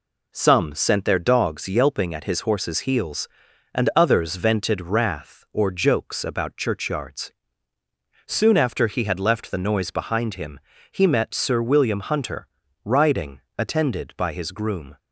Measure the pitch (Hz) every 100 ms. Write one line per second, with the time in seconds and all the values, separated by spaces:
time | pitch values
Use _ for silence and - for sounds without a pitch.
0 | _ _ _ - - 127 80 73 - 101
1 | 101 92 87 123 90 78 - 98 139 -
2 | 87 78 - 87 - 104 - 82 - 131
3 | 82 73 - _ _ _ _ - 123 -
4 | 165 101 82 87 110 110 - 101 85 107
5 | 113 76 - - _ - 98 90 135 107
6 | - - 82 78 78 - - 104 - 82
7 | 67 - - _ _ _ _ _ _ _
8 | _ _ - - 220 190 123 - 113 -
9 | 104 92 101 113 - 92 95 104 90 80
10 | - 113 117 95 76 71 _ _ _ -
11 | 190 123 110 - - 120 117 147 123 101
12 | - 151 - 78 - _ _ _ 101 131
13 | 156 117 73 67 _ - 110 156 151 92
14 | 69 - 87 80 82 95 107 92 71 73
15 | _